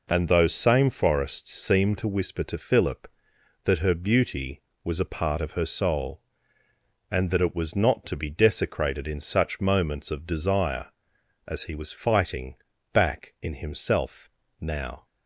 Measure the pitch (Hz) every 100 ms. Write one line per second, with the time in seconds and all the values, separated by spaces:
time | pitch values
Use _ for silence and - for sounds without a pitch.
0 | - 90 87 87 82 - 117 127 135 -
1 | 85 73 69 - - - - 95 101 101
2 | 107 98 92 - 80 - - 123 82 -
3 | - _ _ _ _ _ - 85 92 87
4 | 92 120 123 69 65 71 _ _ - 82
5 | 90 - 80 76 76 - 80 - 92 76
6 | 65 71 _ _ _ _ _ _ _ _
7 | _ 95 92 90 87 85 80 98 110 -
8 | - 73 76 76 110 - 90 - 73 69
9 | 71 73 - 98 87 - 95 98 80 73
10 | - 76 80 80 87 98 82 62 - _
11 | _ _ _ _ - 80 - 76 - -
12 | 117 107 90 67 65 - _ _ _ 110
13 | 82 65 - _ 82 73 76 71 - 101
14 | 67 - - _ _ _ 80 76 64 -
15 | _ _